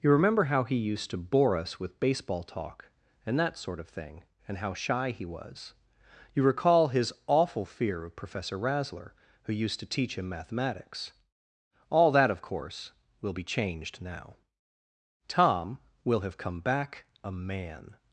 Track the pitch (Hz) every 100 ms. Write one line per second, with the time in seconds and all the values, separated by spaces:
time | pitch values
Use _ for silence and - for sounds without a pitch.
0 | 147 143 196 220 147 139 123 127 107 104
1 | - 92 87 135 135 87 90 - 90 _
2 | - 127 - 90 - - 78 - - _
3 | _ _ - 135 165 - - 82 82 -
4 | 76 76 - _ - 98 101 92 - 127
5 | 131 98 87 82 - - - _ _ _
6 | _ - - - 135 131 175 170 156 123
7 | 117 - - 147 170 117 95 - 113 87
8 | 85 - - 98 - 95 120 143 135 82
9 | - _ _ _ - 107 110 - - -
10 | 120 - 92 90 - 113 131 95 - -
11 | - _ _ _ _ _ _ _ _ 160
12 | 165 139 127 92 - 90 71 - - _
13 | _ _ 104 90 90 - 104 80 76 -
14 | 90 87 - - _ _ _ _ _ _
15 | _ _ - - 175 92 87 139 _ _
16 | 123 113 95 - 95 87 123 139 139 -
17 | _ _ 101 92 92 95 87 78 - -
18 | _